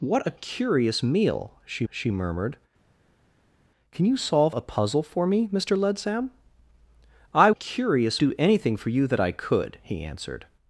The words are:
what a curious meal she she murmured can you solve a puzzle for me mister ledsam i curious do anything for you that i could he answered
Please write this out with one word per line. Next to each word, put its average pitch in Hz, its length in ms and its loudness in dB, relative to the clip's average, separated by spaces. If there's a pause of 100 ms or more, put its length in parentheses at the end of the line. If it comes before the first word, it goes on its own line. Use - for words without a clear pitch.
what 139 240 -2
a 165 60 -2
curious 135 720 0
meal 160 600 0
she - 240 -6
she - 220 -4
murmured 92 480 -2 (1400)
can 175 140 0
you 262 100 2
solve 156 400 2
a 123 80 -4
puzzle 107 400 0
for 175 240 -2
me 208 260 0
mister 196 240 0
ledsam 208 540 -2 (1040)
i 180 160 8
curious 156 720 0
do 139 200 2
anything 156 380 2
for 110 140 -6
you 135 180 0
that 123 140 0
i 90 100 2
could - 500 -2
he 82 220 -6
answered 69 440 -10 (220)